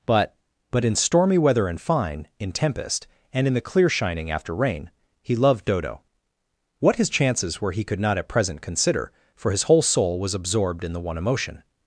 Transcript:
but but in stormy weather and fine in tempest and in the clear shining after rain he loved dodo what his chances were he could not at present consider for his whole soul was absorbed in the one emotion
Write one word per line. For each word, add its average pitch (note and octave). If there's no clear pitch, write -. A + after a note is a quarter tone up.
but G#2+
but A#2+
in A2+
stormy F#3
weather A#2+
and E2+
fine E2
in G2
tempest -
and C3+
in C3+
the B2
clear F#3
shining E2
after D#2+
rain F#2+
he B2
loved B2+
dodo E2
what G3
his G#3+
chances B2
were G2
he G#2
could G2
not G#2
at E2+
present F#2
consider -
for -
his G2
whole D#3+
soul F2+
was G2
absorbed F2+
in E2+
the F2
one E2+
emotion A2